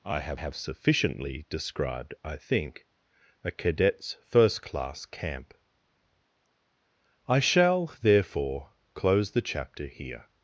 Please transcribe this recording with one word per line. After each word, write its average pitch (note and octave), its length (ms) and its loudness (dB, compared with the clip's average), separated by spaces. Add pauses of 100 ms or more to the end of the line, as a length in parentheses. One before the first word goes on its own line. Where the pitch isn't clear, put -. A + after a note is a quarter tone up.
I F2+ 160 -4
have D2 220 -8
have D2+ 220 -8
sufficiently C#2+ 920 -4
described, B1+ 720 -6
I D2+ 140 -10
think, - 500 -6 (560)
a F2 80 -6
cadet's - 720 0
first - 400 4
class C#2 420 -8
camp. C#2+ 480 -10 (1700)
I C3 140 4
shall, F3+ 500 4 (100)
therefore, C#2+ 680 2 (260)
close G2+ 360 2
the F#2+ 100 0
chapter - 460 -8
here. B1+ 400 -14 (160)